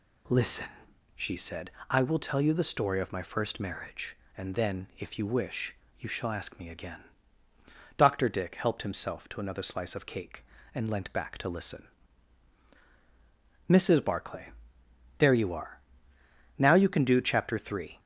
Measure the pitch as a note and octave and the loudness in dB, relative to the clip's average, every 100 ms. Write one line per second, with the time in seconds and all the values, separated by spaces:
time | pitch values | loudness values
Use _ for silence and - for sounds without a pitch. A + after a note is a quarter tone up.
0 | _ _ - B2+ A2+ - - - - _ | _ _ 2 4 4 2 0 -14 -20 _
1 | _ - - F2 - F2 D#2 - - C3 | _ -10 -6 -4 -4 -4 -10 -16 0 2
2 | C3 D#3+ - C#3 D3 D#3+ D#3+ - G2+ F#2+ | 2 0 0 2 2 2 -2 0 0 0
3 | F2+ F#2 F#2+ - G#2 - F#2+ E2+ - - | -2 -6 -4 -4 -4 -4 -6 -6 -12 -12
4 | - - - - F#2+ F#2+ G#2+ F#2 F#2+ - | -12 -14 -18 -10 -6 -2 -2 -2 -8 -12
5 | - - G#2 B2 F2+ - - - _ _ | -10 -6 -2 -2 -2 -6 -10 -12 _ _
6 | A2+ - A#2 G#2 - - E2+ E2 F2+ E2 | -8 -4 -4 -4 -8 -10 -14 -10 -12 -14
7 | - _ _ _ _ _ - - - - | -20 _ _ _ _ _ -20 -20 -16 4
8 | C#3+ - B2 G2+ F2+ - A#2+ - G#2 F#2+ | 4 4 0 0 -6 -2 -2 -2 -4 -4
9 | - E2+ - - G2+ F#2+ F#2 F#2+ F2+ G2 | -4 -6 -10 -8 -6 -6 -6 -6 -6 -8
10 | - G2 F2 - - - - C3 A2+ G#2 | -8 -10 -10 -18 -20 -20 -10 -6 -2 -4
11 | F#2+ F#2+ - - F#2+ E2+ - - - _ | -2 -6 -6 -6 -6 -4 -6 -8 -16 _
12 | _ _ _ _ _ _ _ - _ _ | _ _ _ _ _ _ _ -20 _ _
13 | _ _ _ _ _ _ - F3+ - D#3 | _ _ _ _ _ _ 4 6 8 4
14 | - E2+ - - - - - _ _ - | 4 -4 -6 -12 -14 -20 -20 _ _ -20
15 | - - C#3+ B2 G2 E2 - - _ - | -20 2 4 4 2 -4 -10 -16 _ -20
16 | - _ _ _ - - C#3 F3 G3 F3 | -20 _ _ _ -20 2 6 8 6 4
17 | B2+ B2+ - A2+ - A2 - G2+ D#2+ - | 4 4 4 0 0 -6 -4 -6 -6 -14